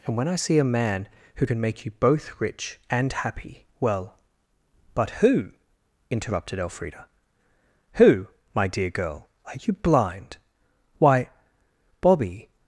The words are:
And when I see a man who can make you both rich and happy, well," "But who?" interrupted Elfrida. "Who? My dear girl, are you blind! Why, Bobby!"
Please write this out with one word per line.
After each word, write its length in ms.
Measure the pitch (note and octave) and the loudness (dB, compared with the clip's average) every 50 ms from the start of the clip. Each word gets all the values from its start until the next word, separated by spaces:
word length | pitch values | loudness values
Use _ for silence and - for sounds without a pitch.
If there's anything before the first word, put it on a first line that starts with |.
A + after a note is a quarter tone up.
| _ | _
And 120 | - A#2 | -4 -4
when 100 | A#2 B2+ | -2 -2
I 80 | E3 F#3 | -2 -4
see 220 | E3+ - - E3 | -4 -2 0 2
a 160 | D3+ C#3 B2+ A#2+ | 2 2 2 0
man 340 | A#2+ A#2+ A2 G2 F#2+ G2+ - _ _ _ _ _ | 0 0 -2 -2 -4 -6 -10 _ _ _ _ _
who 100 | - | -4
can 160 | C3+ - B2 A2+ | -4 -2 -2 -2
make 260 | A2+ A2 A2 - - | -2 -4 -6 -6 -12
you 60 | A2+ - _ | -14 -4 _
both 420 | B2+ A#2+ D3+ D3 - - - - | 2 2 2 2 -2 -12 -8 -6
rich 380 | A2+ G2+ - - - - - _ _ _ | -6 -6 -6 -8 -14 -14 -14 _ _ _
and 220 | B2+ B2 C3 C3+ | -2 -2 -2 -2
happy, 540 | - - - A#2+ - - - - - - _ _ _ _ | -4 -4 -6 -6 -8 -8 -14 -14 -18 -20 _ _ _ _
well," 360 | C3 A#2 G#2 F#2+ F#2 G2 _ _ _ _ _ _ _ _ _ _ _ _ _ _ _ _ _ | -2 -2 -2 -4 -6 -12 _ _ _ _ _ _ _ _ _ _ _ _ _ _ _ _ _
"But 160 | B2+ A2 - | -4 -4 -4
who?" 400 | - - G3 B3 C#4 E3 G2+ - _ _ _ _ _ _ _ _ _ _ _ _ | 0 2 2 4 4 2 -2 -6 _ _ _ _ _ _ _ _ _ _ _ _
interrupted 520 | B2 A2 - - G2+ F2 - - - F#2+ | -6 -6 -4 -4 -6 -6 -6 -6 -8 -6
Elfrida. 480 | F2+ E2+ - - E2+ D#2 - - - _ _ _ _ _ _ _ _ _ _ _ _ _ _ _ _ _ _ | -6 -8 -8 -12 -14 -14 -14 -18 -20 _ _ _ _ _ _ _ _ _ _ _ _ _ _ _ _ _ _
"Who? 340 | - A#3 A3+ B2+ F#2 F#2 - _ _ _ _ _ | 6 8 8 8 4 -2 -10 _ _ _ _ _
My 140 | A2 G2 F#2 | -2 -2 -2
dear 220 | - G2+ F#2+ F2 | -2 -4 -4 -4
girl, 360 | - - F2+ D#2+ D2+ - - _ _ _ _ | -4 -4 -6 -6 -8 -12 -18 _ _ _ _
are 100 | - - C#3 | -16 -16 -6
you 140 | - - | -4 -4
blind! 640 | G3 - - F3 D#3 C3 G#2+ F2+ E2+ G2 - - - _ _ _ _ _ _ _ _ _ _ _ _ _ | -4 0 2 4 4 4 2 0 -6 -12 -16 -18 -20 _ _ _ _ _ _ _ _ _ _ _ _ _
Why, 320 | D#3+ C#3+ C3 B2+ B2 - _ _ _ _ _ _ _ _ _ _ _ _ _ _ | 4 4 4 4 0 -6 _ _ _ _ _ _ _ _ _ _ _ _ _ _
Bobby!" 480 | - F3 F#3+ D#3 A#2 F2+ F2 G#2 - _ _ _ _ | 4 4 4 4 2 -6 -6 -14 -20 _ _ _ _